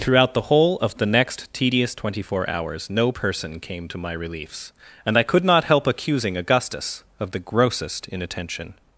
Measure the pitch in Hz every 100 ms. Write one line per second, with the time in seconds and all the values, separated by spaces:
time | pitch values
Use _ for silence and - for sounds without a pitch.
0 | - 127 127 120 - 151 170 185 107 -
1 | 104 120 131 - - - 127 127 123 -
2 | 107 104 - 98 95 85 80 80 - 101
3 | 120 123 101 92 82 80 - 87 85 92
4 | 85 85 85 82 73 - - _ - -
5 | - 113 113 175 185 170 - 147 139 -
6 | - 139 110 90 90 127 - - - -
7 | _ _ 98 92 - 110 123 - 76 -
8 | - 92 87 - 87 - 85 - _